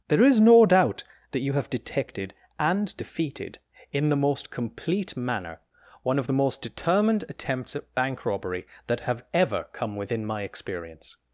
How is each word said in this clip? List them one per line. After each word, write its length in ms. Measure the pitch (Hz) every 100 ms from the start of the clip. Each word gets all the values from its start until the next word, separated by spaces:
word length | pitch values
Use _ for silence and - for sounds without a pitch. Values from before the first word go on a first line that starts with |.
| _
There 160 | 156
is 160 | 262 240
no 260 | 220 233
doubt 380 | 214 185 135 - - - _
that 100 | 131
you 120 | 135
have 160 | 139 -
detected 640 | 123 - - 127 - 98 - _ -
and 360 | 156 196 202 -
defeated 600 | - - 156 - 90 - _ - -
in 180 | 139 151
the 60 |
most 340 | 143 143 135 -
complete 680 | - 113 - - 196 190
manner 440 | - 123 113 85 80 _ _ - -
one 140 | 127 135
of 120 | 131
the 60 |
most 280 | 135 139 -
determined 640 | 117 - - 190 214 214 -
attempts 480 | - - 131 120
at 180 | 143 _
bank 320 | 127 131 127
robbery 400 | 117 98 95 90 - - -
that 140 | 117
have 240 | - 120 -
ever 340 | 170 165 98 -
come 240 | - 113 101
within 280 | 101 113
my 180 | 107 107
experience." 760 | 101 - - 90 82 82 - - _